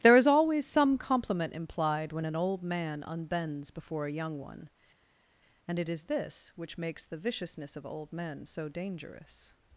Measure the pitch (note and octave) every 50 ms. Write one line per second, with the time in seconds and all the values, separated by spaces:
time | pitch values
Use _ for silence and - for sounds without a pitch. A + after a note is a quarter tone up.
0 | - A#3 A#3+ B3+ A#3+ C#4+ C#4+ D4+ D#4+ D#4+ D#4 D4+ C#4+ - - D4+ C#4+ C#4 C4+ B3+
1 | - - C4 B3 A#3 - G3 F3 E3 - - D#3+ E3 D#3 - - D#3+ D#3 D3+ D3+
2 | D#3 D3+ D#3 D#3+ D#3+ D#3+ D#3 D#3+ F3+ F#3+ G3 F3+ F3+ F3 F3 F3 E3+ D#3 D3+ D3
3 | - - E3 E3 E3 D3+ F3+ E3+ E3+ D#3 D3 C#3+ C#3+ - _ E3 - - E3 D#3
4 | D3 D3 D3 D#3 D#3+ D#3+ D#3 C#3+ C3+ - - - - D3 _ _ _ _ _ _
5 | _ _ _ _ _ _ _ _ _ _ _ _ _ - F3 E3+ E3+ D#3+ E3+ D#3
6 | - - D4 C4+ F3 - - - - - _ - E3+ - - - E3+ E3 D#3 -
7 | - _ E3+ D#3 E3+ A#3 A#3+ - F#3 E3 - - C#3+ C#3+ - D3 C#3+ B2+ D3+ D#3
8 | D3+ D3+ - E3+ F3 E3 C#3+ C#3+ C#3 - - - D#3 D3+ D3 E3+ F#3 G3+ F#3 D#3
9 | - - - - D3+ - - - - - - _ _ _ -